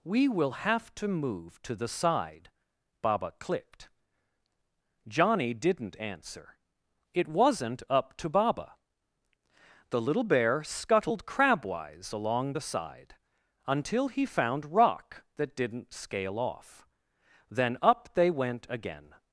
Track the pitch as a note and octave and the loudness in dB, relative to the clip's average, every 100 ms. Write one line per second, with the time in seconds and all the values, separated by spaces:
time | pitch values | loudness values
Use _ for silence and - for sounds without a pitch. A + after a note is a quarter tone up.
0 | D#3+ A3+ C#4 G3 C#3 A#2+ G3 A3+ - - | 0 2 2 2 0 0 -2 -2 -4 -8
1 | G#3 F3+ C#3 F#2 E2+ - - G#2+ A#2 - | -4 -2 -2 -4 -10 -16 -10 -6 -6 0
2 | E3+ D3+ D#2+ D#2+ - _ _ _ _ _ | 0 0 -4 -12 -20 _ _ _ _ _
3 | A2 G#2 F2 _ - E3 _ _ - _ | 0 0 -2 _ -6 -6 _ _ -20 _
4 | _ _ _ _ _ _ _ _ _ _ | _ _ _ _ _ _ _ _ _ _
5 | A2 A2 F#3+ A3 A#2+ A#2 D#3 F3 G#2+ - | -4 4 4 4 0 0 0 0 -6 -8
6 | G#2+ F2 - - - _ _ _ _ _ | -8 -8 -14 -18 -20 _ _ _ _ _
7 | _ F3 E3 D#3+ C4 A#3 A2+ B2+ - C3+ | _ -4 -2 2 2 2 -4 -6 2 0
8 | - - E3 F#3+ A3+ - D#2 - _ _ | 0 -8 0 2 2 -2 -8 -18 _ _
9 | _ _ _ _ _ _ - - _ B2 | _ _ _ _ _ _ -20 -20 _ -2
10 | A#2 F#3+ A3+ C#3 A2+ C#3+ D3+ - - A3 | 0 0 2 4 4 2 -4 -12 2 2
11 | A#3 A3 - - C#4 G#3 G2+ E2+ D2+ D2+ | 2 -6 -6 0 2 2 0 -8 -8 -14
12 | F#2+ G#2+ G#2+ A#2+ C#3 C3 - G2+ D#2+ B1+ | -8 -4 0 0 -2 -6 -6 -6 -6 -14
13 | - - _ _ _ _ - C#3 - A3 | -20 -20 _ _ _ _ -2 -2 0 -2
14 | C4+ - F3+ - A#2+ C#3 D3 F3+ A3+ F2 | -2 -2 -2 0 0 -2 0 6 6 4
15 | _ - _ - C#3+ - A#2+ A#2+ - - | _ -20 _ -6 -6 -2 -4 -4 -12 -16
16 | - G#2 F#2+ G#2 A#2+ - - - _ _ | -6 -4 -4 -2 -4 -6 -16 -20 _ _
17 | _ _ _ _ _ G#2+ B2 B2 G3 A#3+ | _ _ _ _ _ 0 0 4 4 2
18 | - - F3 D3+ B2 A#2+ - A#2+ G2+ D2 | -2 2 2 2 -2 -4 -8 -8 -8 -12
19 | D2 - _ | -18 -20 _